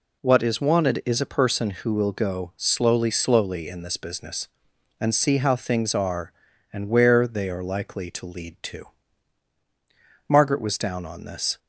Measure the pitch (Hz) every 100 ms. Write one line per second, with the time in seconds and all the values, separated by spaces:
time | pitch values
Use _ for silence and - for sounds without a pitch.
0 | _ _ 127 127 123 113 143 170 151 117
1 | - 120 143 - 127 - 110 95 117 107
2 | 101 95 104 92 87 _ - - 120 117
3 | 117 - - 120 98 90 82 90 85 -
4 | 87 87 85 - - _ _ _ _ _
5 | 110 - - 139 139 123 - 120 110 107
6 | 95 87 82 _ _ _ _ 101 101 117
7 | 120 120 120 110 98 90 92 98 101 101
8 | 90 - 90 90 85 - - 85 82 _
9 | _ _ _ _ _ _ _ _ _ _
10 | _ _ _ 147 139 139 107 - 98 92
11 | 85 85 85 87 - -